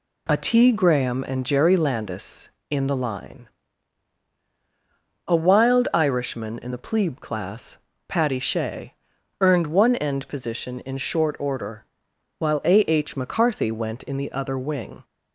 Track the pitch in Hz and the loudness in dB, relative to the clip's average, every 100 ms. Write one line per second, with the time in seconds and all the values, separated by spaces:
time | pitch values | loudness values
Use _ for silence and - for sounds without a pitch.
0 | _ _ - 147 - 226 254 208 180 147 | _ _ -2 -2 2 6 6 6 4 4
1 | 127 123 - 131 123 139 165 185 151 120 | 2 0 -2 -4 0 2 4 4 2 0
2 | 101 92 - - - _ _ 139 135 135 | -4 -8 -10 -16 -20 _ _ -2 0 0
3 | 123 101 - - 123 _ _ _ _ _ | -2 -6 -10 -18 -20 _ _ _ _ _
4 | _ _ _ _ _ _ _ _ _ _ | _ _ _ _ _ _ _ _ _ _
5 | _ _ - 165 165 202 233 247 240 175 | _ _ -2 2 4 4 4 2 2 0
6 | 147 123 120 120 110 113 127 127 - 220 | 2 0 -4 -6 -6 -6 -6 -8 -2 0
7 | 190 127 - 110 95 107 - - _ _ | 0 -4 -8 -6 -6 -8 -14 -20 _ _
8 | _ 180 156 127 - 175 127 82 - _ | _ -2 0 0 -2 -2 -4 -6 -12 _
9 | _ _ _ _ 185 180 156 170 233 247 | _ _ _ _ 4 4 2 2 4 2
10 | 147 139 - 139 120 113 - 127 - 131 | 0 -2 -4 -6 -6 -6 -8 -8 -6 -6
11 | - 165 156 147 143 131 104 110 _ _ | -2 0 0 -2 -4 -4 -6 -10 _ _
12 | _ _ _ _ 156 151 - 196 202 160 | _ _ _ _ -2 0 4 4 4 0
13 | 147 139 127 - 240 - 110 110 110 113 | 0 -6 -4 0 0 2 -2 -2 -4 -6
14 | - 135 143 135 131 135 131 143 - 131 | -6 -6 -4 -6 -4 -4 -4 -6 -8 -14
15 | - _ _ | -20 _ _